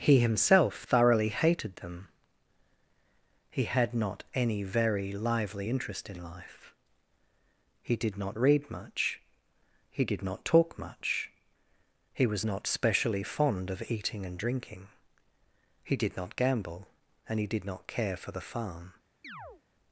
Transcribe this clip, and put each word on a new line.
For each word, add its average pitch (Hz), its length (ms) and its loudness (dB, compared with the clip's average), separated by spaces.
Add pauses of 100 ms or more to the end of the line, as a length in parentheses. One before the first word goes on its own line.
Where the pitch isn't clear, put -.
He 139 160 8
himself 120 720 4
thoroughly 120 400 6
hated 135 460 0
them. 90 320 -12 (1400)
He 127 140 0
had 120 280 2
not 107 300 -2 (100)
any 113 300 0
very 101 480 0
lively 104 580 -2
interest - 420 -4
in 87 140 -8
life. - 480 -14 (1080)
He 120 160 0
did 104 180 -2
not 98 240 -4
read 143 300 4
much; - 520 -6 (720)
he 131 140 0
did 104 160 -4
not 95 240 -6
talk 165 320 6
much; - 560 -6 (800)
he 131 120 2
was 104 200 -2
not 104 240 -2
specially 104 560 0
fond 95 480 0
of 95 180 -6
eating 107 340 -4
and 90 140 -6
drinking; 104 520 -4 (920)
he - 120 0
did 104 200 -2
not 92 200 -6
gamble, 104 520 0 (400)
and 110 120 -2
he 104 80 0
did 98 180 -2
not 95 220 -8
care 98 300 -2
for - 140 -10
the 92 160 -8
farm. 92 460 -8 (1000)